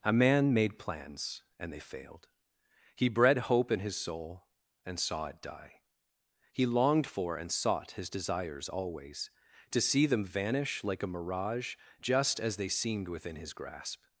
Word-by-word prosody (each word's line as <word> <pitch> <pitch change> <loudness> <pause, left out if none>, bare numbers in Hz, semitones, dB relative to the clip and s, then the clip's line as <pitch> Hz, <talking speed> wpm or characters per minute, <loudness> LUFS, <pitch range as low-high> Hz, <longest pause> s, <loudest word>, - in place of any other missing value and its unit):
A 110 - +3
man 135 +4 +7
made 110 -2 +3
plans, 70 -2 -7 0.2
and - - -7
they - - -10
failed. - - -14 0.7
He 125 - +3
bred 125 +4 +7
hope 125 0 +2
in - - +3
his 100 -1 -4
soul 85 +1 -6 0.4
and 90 -2 -6
saw 80 -1 -1
it 70 - -14
die. - - -14 0.7
He 130 - +3
longed 135 +5 +4
for 85 -2 -3
and 85 +1 -8
sought - - +1
his 90 -2 -7
desires 85 -6 -4
always, 85 -7 -6 0.4
to - - +3
see 140 +2 +6
them 120 -8 +2
vanish 105 +9 -1
like 100 -1 -3
a - - 0
mirage 95 +7 -4 0.3
just 130 +2 +3
as 110 -3 -2
they 100 -2 -3
seemed 105 -1 -1
within 85 -1 -8
his 75 0 -10
grasp. - - -9
100 Hz, 165 wpm, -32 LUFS, 85-125 Hz, 0.7 s, man